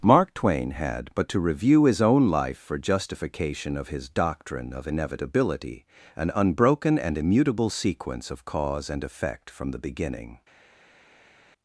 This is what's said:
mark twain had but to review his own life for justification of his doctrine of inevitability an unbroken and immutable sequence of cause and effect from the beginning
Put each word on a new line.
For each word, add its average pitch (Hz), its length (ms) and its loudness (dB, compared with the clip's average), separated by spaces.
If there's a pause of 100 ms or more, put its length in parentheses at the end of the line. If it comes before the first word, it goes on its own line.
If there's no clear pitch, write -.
mark 147 300 6
twain 69 380 0
had 67 420 -6
but - 160 -2
to 104 100 -2
review 95 460 4
his 113 160 4
own 120 280 6
life 69 280 0
for 73 220 -8
justification 76 960 -4
of 69 120 -8
his 67 200 -8
doctrine 69 640 -4
of 65 140 -10
inevitability 73 960 -4 (300)
an 82 180 -2
unbroken 120 640 2
and 76 220 -2
immutable 113 500 2
sequence 73 640 -4
of - 140 -12
cause 73 440 -4
and 73 140 -4
effect - 460 -8
from 67 220 -8
the 62 140 -10
beginning 58 540 -8 (1300)